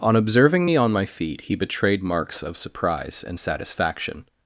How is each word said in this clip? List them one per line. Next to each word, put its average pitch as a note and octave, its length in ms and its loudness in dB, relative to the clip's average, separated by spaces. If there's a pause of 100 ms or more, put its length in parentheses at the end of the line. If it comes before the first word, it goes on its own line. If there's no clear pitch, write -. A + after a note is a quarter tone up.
On A2 140 4
observing B2+ 500 4
me E3+ 140 2
on A#2 160 4
my G2 120 2
feet, D#2+ 380 -6
he G2+ 140 -4
betrayed G2 480 0
marks E2+ 360 -2
of D#2+ 160 -8
surprise - 720 -4
and F2 120 -8
satisfaction. - 880 -6 (200)